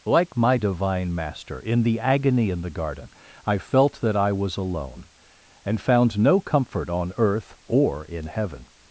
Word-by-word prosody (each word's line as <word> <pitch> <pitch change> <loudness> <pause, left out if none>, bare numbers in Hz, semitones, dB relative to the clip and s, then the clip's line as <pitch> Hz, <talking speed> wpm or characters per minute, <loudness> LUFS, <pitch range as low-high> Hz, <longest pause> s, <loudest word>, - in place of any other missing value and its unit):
Like 170 -4 +3
my 125 +2 +4
Divine 95 -5 -1
Master 80 -5 -7
in 115 - +1
the 115 0 +1
Agony 130 -4 +2
in 90 -1 -4
the 90 - -6
Garden, 75 -3 -7 0.4
I 105 - +1
felt 135 +8 +2
that 110 -3 +1
I 100 0 +2
was 100 -2 -2
alone, 85 -9 -6 0.6
and 105 +1 -2
found 120 -4 +3
no 185 - +6
comfort 145 - -1
on 90 +1 -3
earth 110 -2 0
or 75 +2 +2
in 85 -2 -9
Heaven. 100 -3 -6
100 Hz, 170 wpm, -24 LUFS, 90-120 Hz, 0.6 s, no